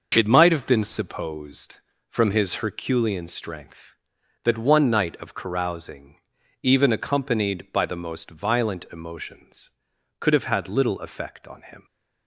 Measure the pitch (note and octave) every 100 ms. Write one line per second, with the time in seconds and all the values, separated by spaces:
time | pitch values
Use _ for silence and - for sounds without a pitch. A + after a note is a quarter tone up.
0 | _ A2+ G#2 C3 F3 D#3 - A#2 G#2 -
1 | G2 - E2 D#2 D2 C#2+ - - _ _
2 | _ - A2 G#2+ G2 - G#2+ - - B2+
3 | A2+ F#2+ E2+ - - D#2+ C#2 - - _
4 | _ _ _ _ A#2+ A2 A#2 D3+ C3+ A2
5 | F2 - - - F#2 F2+ F2+ E2+ - C#2
6 | C#2+ D#2 _ _ _ _ C3 C3 C3+ A2
7 | - C#3+ C3 A2+ G2+ F#2 - G2+ F2 F2
8 | E2+ E2 - D#2 G2+ A#2+ A2 F#2+ - E2
9 | E2 E2 - - - - - _ _ _
10 | _ _ - D3 B2 G#2+ F#2 A2 B2 F#2+
11 | E2+ - D#2+ - - - - - _ _
12 | _ _